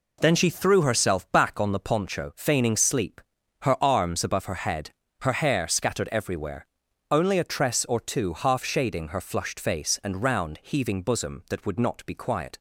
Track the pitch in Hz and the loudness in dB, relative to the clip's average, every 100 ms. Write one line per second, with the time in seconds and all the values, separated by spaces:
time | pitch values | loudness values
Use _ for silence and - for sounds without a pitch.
0 | _ _ 151 170 180 - 185 196 147 113 | _ _ 4 6 2 2 4 4 4 2
1 | 117 95 - 170 131 - 104 98 - 110 | 2 0 2 2 2 0 -2 -2 0 -2
2 | 90 - 71 - - 143 120 110 - 135 | -2 -6 -8 -4 0 2 2 2 2 0
3 | 95 - _ _ _ _ 143 127 143 123 | -2 -8 _ _ _ _ 0 2 4 4
4 | 87 85 95 98 - 92 107 78 76 _ | 2 0 0 -2 -2 -6 -4 -4 -8 _
5 | _ _ 135 123 151 107 82 - 123 - | _ _ -2 0 0 0 0 -2 -2 -2
6 | 98 110 - 85 73 69 - _ _ _ | -2 -2 -4 -6 -6 -10 -16 _ _ _
7 | _ 147 190 190 151 - 135 - - 117 | _ 2 4 2 0 0 0 0 0 -2
8 | - 143 95 80 131 131 - 156 123 87 | -2 -2 -2 0 0 0 0 -2 0 -2
9 | 78 92 - 110 - - - 85 71 - | -6 -6 -4 -6 -6 -6 -4 -2 -2 -4
10 | 104 92 131 113 82 78 - 147 117 98 | -4 -2 0 0 -2 -8 -4 -2 0 -2
11 | 92 117 71 71 - 98 104 92 120 - | 0 -2 -2 -10 -8 -6 -4 0 -2 -2
12 | - 82 - 104 67 - | -12 -8 -4 -4 -4 -12